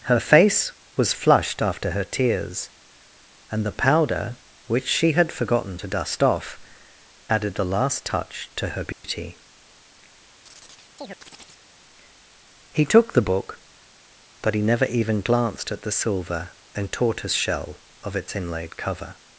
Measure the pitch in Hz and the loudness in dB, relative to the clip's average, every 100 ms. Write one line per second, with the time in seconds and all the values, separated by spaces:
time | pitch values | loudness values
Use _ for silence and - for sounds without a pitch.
0 | - 120 - 151 202 - - - - - | 2 0 8 8 8 4 -2 -10 -8 -2
1 | 113 - - 127 - - 104 87 98 95 | 0 2 6 6 4 -2 -2 -2 -4 -2
2 | 95 - 127 98 90 92 - - - - | -4 0 0 0 -4 -8 -12 -16 -20 -20
3 | - - - - - 110 104 - 131 156 | -20 -20 -20 -20 -8 -4 -4 0 2 4
4 | 139 85 101 123 - - - 120 - - | 2 0 -4 -8 -18 -20 -2 -2 0 0
5 | 165 151 160 - 117 120 98 90 95 95 | 2 2 0 0 0 0 -2 -8 -4 -4
6 | 82 - 135 90 - - - - - - | -4 2 2 2 -4 -16 -20 -20 -20 -20
7 | - - - 110 101 95 92 95 135 - | -20 -20 -2 -2 0 -2 -2 0 0 -4
8 | - 87 - - - - 90 - 82 - | -4 -4 -4 -14 -12 -8 -6 -6 -8 -10
9 | - - 85 - - - - - - - | -10 -10 -10 -14 -20 -20 -20 -20 -20 -20
10 | - - - - - - - - - - | -20 -20 -20 -20 -20 -20 -20 -20 -20 -18
11 | 247 190 - - - - - - - - | -16 -16 -18 -20 -20 -20 -20 -20 -20 -20
12 | - - - - - - - - 147 220 | -20 -20 -20 -20 -20 -20 -6 -2 6 6
13 | 233 131 95 95 - - - - - - | 6 2 2 -2 -2 -16 -20 -20 -20 -20
14 | - - - - 110 107 107 117 131 120 | -20 -20 -20 -4 -2 0 2 2 2 0
15 | 110 107 95 120 117 92 - 101 107 - | 0 0 2 2 0 -4 -10 -8 -6 -2
16 | 113 95 87 85 85 - - - 98 - | -2 -2 -2 -6 -6 -14 -12 -8 -6 0
17 | 120 107 95 - - 80 80 87 - - | 0 0 -4 -2 -2 -2 -6 -12 -20 -12
18 | 101 95 - 101 87 82 82 - - 92 | -6 -6 -4 -6 -4 -6 -8 -8 -6 -6
19 | 82 - - | -10 -16 -20